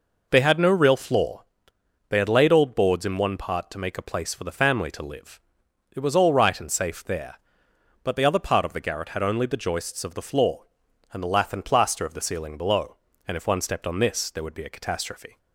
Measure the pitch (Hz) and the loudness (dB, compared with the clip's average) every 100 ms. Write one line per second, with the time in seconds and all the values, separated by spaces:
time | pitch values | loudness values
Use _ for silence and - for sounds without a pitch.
0 | _ _ _ 135 143 156 175 196 139 135 | _ _ _ 4 4 4 4 6 6 4
1 | - 120 82 - _ _ _ _ _ _ | 2 0 0 -6 _ _ _ _ _ _
2 | _ 104 101 117 156 160 139 117 95 90 | _ 0 2 4 6 6 4 4 4 4
3 | 101 95 101 95 - 87 - 98 92 - | -2 -2 -2 -2 -4 -6 -6 -8 -6 -6
4 | - 92 82 - 87 - 139 123 78 - | -8 -6 -6 -8 -10 0 2 2 -4 -8
5 | 73 - - - _ _ _ _ _ - | -12 -12 -18 -20 _ _ _ _ _ -6
6 | 139 156 180 135 104 - 78 - 87 - | 0 2 4 4 2 2 -6 -4 -4 -6
7 | - 87 64 - _ _ _ _ _ _ | -6 -6 -6 -18 _ _ _ _ _ _
8 | - 123 139 180 - 110 85 80 80 78 | -6 0 0 0 2 0 2 -4 -6 -6
9 | 82 101 98 110 123 131 - 85 - - | -6 -2 -2 0 -2 -2 -2 -4 -6 -10
10 | 90 - - 139 110 71 _ _ _ _ | -10 -10 -4 2 2 0 _ _ _ _
11 | _ 95 90 101 98 101 - 127 107 - | _ -8 0 0 0 -6 2 2 2 -2
12 | 82 80 - 85 78 76 90 101 73 _ | -6 -6 -6 -6 -8 -6 0 0 -2 _
13 | _ _ - 85 - 92 - 98 - 87 | _ _ -10 -6 -2 -2 -2 -6 -6 0
14 | 113 - - - 80 76 73 - - 82 | -2 -2 -8 -8 -10 -10 -14 -10 -8 -6
15 | - - - _ _ | -8 -12 -16 _ _